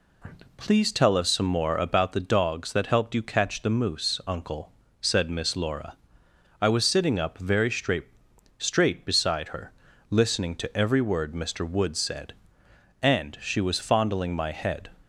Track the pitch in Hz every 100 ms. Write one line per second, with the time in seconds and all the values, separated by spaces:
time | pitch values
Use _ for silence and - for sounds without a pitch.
0 | _ _ - - - - - 214 214 -
1 | 117 95 87 - 95 87 80 80 87 92
2 | 92 98 92 104 85 82 - 104 98 120
3 | 113 120 110 110 101 - 107 113 117 80
4 | - - - 90 85 76 - _ _ _
5 | - 101 82 85 80 92 78 73 - -
6 | _ _ _ _ _ _ 107 117 - 190
7 | 170 98 80 - 92 101 117 - - 87
8 | - _ _ _ _ _ - - 165 -
9 | - - 90 80 76 - - _ - _
10 | _ 104 113 - 87 85 - 101 107 135
11 | 117 87 78 82 80 - 85 92 92 76
12 | - 71 71 - _ _ _ - _ _
13 | 135 117 73 - - 110 92 85 - 110
14 | 110 98 90 85 80 - 101 - - -